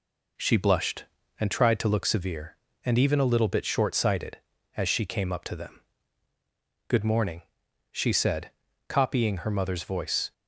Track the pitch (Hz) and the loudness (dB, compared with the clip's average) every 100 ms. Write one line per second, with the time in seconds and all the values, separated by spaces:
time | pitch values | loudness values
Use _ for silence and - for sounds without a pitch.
0 | _ _ _ _ - 107 101 90 - - | _ _ _ _ 0 2 4 2 2 -8
1 | - _ _ _ 101 - 117 113 107 101 | -14 _ _ _ -4 2 2 4 2 0
2 | - 107 92 80 78 _ _ _ - 120 | 0 -2 -2 -6 -10 _ _ _ 0 2
3 | 135 143 131 120 107 104 - - 104 - | 2 2 2 2 2 0 -2 0 0 2
4 | 110 95 78 - _ _ _ - 98 - | 0 0 -4 -12 _ _ _ -4 -2 -2
5 | 104 - 92 90 - 82 82 - _ _ | -2 -4 -4 -4 -6 -8 -10 -14 _ _
6 | _ _ _ _ _ _ _ _ _ 113 | _ _ _ _ _ _ _ _ _ 2
7 | 110 113 101 82 _ _ _ _ _ - | 2 0 0 -4 _ _ _ _ _ -4
8 | 127 - 107 78 - _ _ _ _ - | 0 2 0 -2 -6 _ _ _ _ 0
9 | 131 127 113 95 110 101 95 90 - 92 | 2 0 0 0 -2 -2 -2 -4 -4 -6
10 | 78 - - _ | -4 -4 -6 _